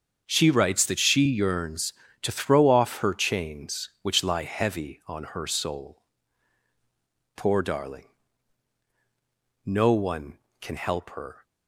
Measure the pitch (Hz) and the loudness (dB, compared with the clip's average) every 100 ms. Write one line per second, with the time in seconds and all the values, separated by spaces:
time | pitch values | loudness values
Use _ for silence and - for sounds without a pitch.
0 | _ _ - - 160 127 95 95 - 92 | _ _ -4 4 6 6 2 2 0 0
1 | - 139 139 117 98 90 82 80 - _ | 2 4 2 2 0 0 -4 -6 -8 _
2 | - _ - - - 139 147 123 117 - | -20 _ -8 -8 4 6 8 6 4 0
3 | 107 90 - 101 80 76 71 - - _ | -2 -2 -2 -2 -4 -10 -12 -10 -12 _
4 | 98 - 92 85 73 - 110 90 73 - | -2 -2 0 -2 -4 -4 -4 -2 -10 -12
5 | - 78 78 90 76 - 80 71 67 - | -12 -12 -10 -8 -6 -4 -4 -8 -12 -20
6 | _ _ _ _ _ _ _ _ _ _ | _ _ _ _ _ _ _ _ _ _
7 | _ _ _ - 101 101 90 73 67 67 | _ _ _ -4 0 0 0 -6 -8 -14
8 | _ _ _ _ _ _ _ _ _ _ | _ _ _ _ _ _ _ _ _ _
9 | _ _ _ _ _ _ - 98 113 113 | _ _ _ _ _ _ -4 2 4 4
10 | 95 82 71 - _ _ - 80 - 90 | 0 -4 -8 -18 _ _ -12 -6 -4 -4
11 | - - 69 - _ _ | -6 -14 -14 -16 _ _